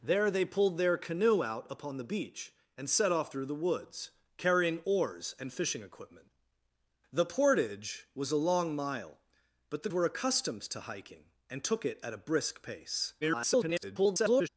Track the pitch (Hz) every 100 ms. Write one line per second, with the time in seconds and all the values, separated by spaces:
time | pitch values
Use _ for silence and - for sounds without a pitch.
0 | 117 190 214 190 185 196 202 170 180 175
1 | - 170 226 208 117 113 - 135 147 135
2 | 120 202 123 - - _ _ - 139 -
3 | 202 170 147 139 135 147 175 123 - -
4 | - _ _ - 180 180 170 165 190 196
5 | 131 87 - - 131 - 165 127 98 -
6 | 101 - _ _ _ _ _ _ _ _
7 | _ 139 175 - 285 233 113 101 107 -
8 | - 131 139 151 165 180 170 147 143 131
9 | 85 - _ _ _ _ _ 151 208 175
10 | 170 - 262 254 - 107 - 110 107 104
11 | - 82 - _ _ 131 - 220 135 -
12 | 120 110 - 151 - - - 92 - -
13 | - - 156 165 233 262 170 175 196 196
14 | 196 180 214 254 285